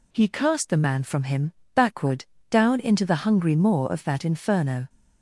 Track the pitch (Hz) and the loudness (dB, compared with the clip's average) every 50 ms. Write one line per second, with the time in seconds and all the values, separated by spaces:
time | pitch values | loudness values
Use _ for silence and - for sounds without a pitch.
0 | _ _ _ - 220 202 - - 269 311 320 294 - _ 180 151 151 139 131 135 | _ _ _ 0 0 0 0 -2 0 0 0 -2 -2 _ 0 0 0 0 0 -2
1 | 131 - - 143 131 131 139 135 143 156 _ _ - _ _ 262 247 214 _ - | -4 -4 -4 -4 -2 -2 -2 -2 -2 -4 _ _ -20 _ _ 2 2 2 _ -4
2 | - 139 131 131 - _ _ - _ _ - 226 220 233 262 254 - 247 214 190 | -2 -2 -2 -4 -8 _ _ -20 _ _ 2 4 4 4 2 0 0 0 0 0
3 | 202 175 175 147 - 214 220 190 165 165 151 156 185 220 202 139 131 - - 165 | 2 0 -2 -2 0 0 0 2 2 2 2 2 2 2 2 0 -2 -2 -4 -4
4 | - 160 139 139 - 165 165 - - - 208 185 151 135 131 123 131 - _ _ | -4 -4 -4 -4 -2 -4 -4 -4 -2 -2 0 0 0 -2 -4 -6 -8 -10 _ _
5 | _ _ _ _ | _ _ _ _